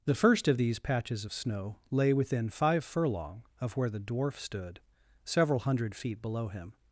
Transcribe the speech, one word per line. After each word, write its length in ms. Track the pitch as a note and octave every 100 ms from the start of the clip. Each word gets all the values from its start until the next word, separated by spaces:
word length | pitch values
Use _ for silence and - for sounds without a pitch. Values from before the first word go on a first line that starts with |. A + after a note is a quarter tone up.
The 100 | -
first 320 | C3+ A3 A3+ -
of 100 | B2+
these 240 | A#2+ A2+
patches 460 | - B2 - A2
of 100 | G#2
snow 440 | - A#2+ G2+ G2 G2+ _
lay 240 | C3 C#3
within 360 | C#3 C3 B2+ A2+
five 340 | - D3+ E3
furlong 580 | - E3+ D#3+ F#2 D2+ G2+ - _
of 160 | B2 C3+
where 140 | B2
the 100 | G#2
dwarf 380 | G2+ A#2+ C#3+ -
stood, 420 | - G2+ F2+ F2 _ _ _ _
several 360 | - - D#3 C3
hundred 360 | C#3 C3 A2+ -
feet 260 | B2 G#2+
below 260 | A2+ A2+ A2+
him. 260 | F#2+ F2+ - _